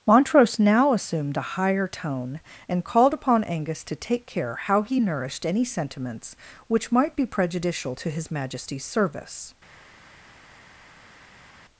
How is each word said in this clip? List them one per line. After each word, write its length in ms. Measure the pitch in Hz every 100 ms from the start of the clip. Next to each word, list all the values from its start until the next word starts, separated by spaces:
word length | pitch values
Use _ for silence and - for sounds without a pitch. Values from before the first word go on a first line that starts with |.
| -
Montrose 500 | 226 285 302 240 -
now 360 | 208 214 285
assumed 440 | 226 - 160 143 143
a 180 | 127
higher 320 | - 190 196 190
tone, 520 | - 156 135 123 147 - - -
and 160 | 180
called 300 | - 233 269
upon 300 | 294 - 233
Angus 400 | - 165 156 156
to 120 | -
take 300 | 151 - 240
care 300 | - 185 120
how 260 | 117 - 202
he 180 | 214 262
nourished 480 | 214 147 127 -
any 200 | 165 202
sentiments 720 | 247 - 139 - 127 113 - - - - _
which 240 | 226 -
might 240 | 240 311 -
be 80 |
prejudicial 720 | 247 - 180 175 175 165 135
to 160 | 131 170
his 200 | 151 160
Majesty's 540 | 151 135 127 - 135
service. 680 | - 226 185 - - - - _ - - - - - - - - - - - - - - - - - - - - -